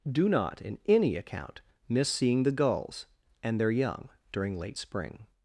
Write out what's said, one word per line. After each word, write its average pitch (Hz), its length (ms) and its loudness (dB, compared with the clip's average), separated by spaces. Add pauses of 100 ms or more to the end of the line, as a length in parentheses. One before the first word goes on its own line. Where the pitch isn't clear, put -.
Do 147 180 2
not, 127 340 0
in - 240 -8
any 202 300 4
account, 82 460 -10 (280)
miss 127 200 2
seeing 127 360 2
the 139 80 4
gulls 131 560 -2 (340)
and 113 180 -2
their 110 120 4
young 123 380 -2 (220)
during 98 260 -2
late 85 220 -8
spring. - 500 -8 (180)